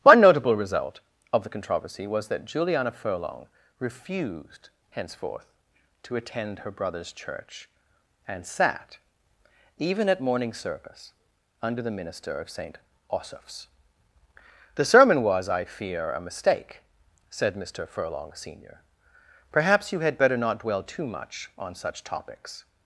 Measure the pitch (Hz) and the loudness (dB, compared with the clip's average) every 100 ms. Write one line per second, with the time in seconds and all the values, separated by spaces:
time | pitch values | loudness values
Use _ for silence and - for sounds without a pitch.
0 | 269 233 196 147 120 104 98 87 67 - | 12 12 10 8 2 0 0 -2 -2 -12
1 | _ _ _ 117 101 110 - 117 117 - | _ _ _ 0 0 -10 -2 -2 -2 -10
2 | 101 107 104 104 - 147 175 151 123 - | -4 -4 -4 -6 -4 -4 -2 0 -2 -4
3 | 110 90 80 64 - _ _ _ 123 - | -4 -4 -6 -10 -20 _ _ _ -8 -8
4 | - 190 135 82 - - - _ _ - | -10 -6 -6 -8 -14 -20 -20 _ _ -10
5 | 87 - - 52 _ _ _ _ _ _ | -10 -10 -10 -10 _ _ _ _ _ _
6 | - 120 117 123 107 98 107 98 95 85 | -8 -8 -6 -8 -8 -8 -12 -6 -6 -6
7 | 87 - - - - - - _ _ _ | -12 -14 -12 -12 -14 -20 -20 _ _ _
8 | _ _ - 92 - - 165 - - - | _ _ -12 -12 -12 0 0 0 -16 -20
9 | _ _ _ _ _ _ _ - 160 196 | _ _ _ _ _ _ _ -6 -4 0
10 | 196 185 131 123 120 110 95 73 - - | 0 0 0 0 -2 -6 -8 -8 -12 -20
11 | - _ _ _ _ _ 113 120 117 101 | -20 _ _ _ _ _ -6 -4 -4 -6
12 | 82 - - 73 82 - 80 - _ _ | -8 -10 -8 -8 -8 -12 -12 -16 _ _
13 | _ 92 - - - - - _ _ _ | _ -6 -6 -18 -18 -20 -20 _ _ _
14 | _ _ _ - - - - - 143 240 | _ _ _ -20 -20 -20 -12 -2 8 10
15 | 269 156 107 92 92 90 - - 101 85 | 10 6 4 2 0 -4 -4 -8 -6 -4
16 | 80 65 87 - - - - - _ _ | -4 -6 -8 0 0 0 -4 -20 _ _
17 | _ _ _ - 107 98 90 - 80 - | _ _ _ -2 -2 -2 -10 -10 -10 -8
18 | 82 71 76 - - 71 - - _ _ | -6 -8 -10 -14 -16 -16 -20 -20 _ _
19 | _ _ _ - _ 151 170 202 - 185 | _ _ _ -20 _ 0 4 2 2 -2
20 | 160 131 135 123 117 104 110 98 - - | -2 4 2 4 0 -2 -2 -2 -4 -8
21 | 143 85 - - - - 92 90 87 - | -6 -8 -10 -14 -16 -12 -12 -6 -8 -8
22 | - 78 - - - - _ _ | -10 -10 -10 -18 -18 -20 _ _